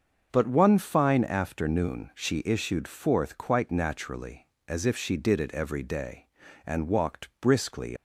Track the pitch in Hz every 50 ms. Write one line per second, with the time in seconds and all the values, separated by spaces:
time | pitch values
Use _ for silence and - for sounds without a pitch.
0 | _ _ _ _ _ _ - 127 113 127 123 151 185 208 208 185 - - - 160
1 | 143 139 135 131 113 - - 98 92 - - - 82 76 80 87 87 71 64 58
2 | 53 60 _ - - - 85 76 - 95 113 101 - - 98 82 69 - - -
3 | - 160 131 87 73 - - - - - 127 123 - - 85 87 82 78 73 -
4 | - - 67 62 64 60 62 - _ _ _ _ _ - 82 85 90 123 117 -
5 | - - 92 78 - 110 104 76 76 67 - 73 78 71 73 71 67 67 82 73
6 | 65 60 - - _ _ _ _ - - - - _ - 78 82 78 80 98 107
7 | 85 76 - _ - - _ _ - 120 135 - - - - - 62 - 120 -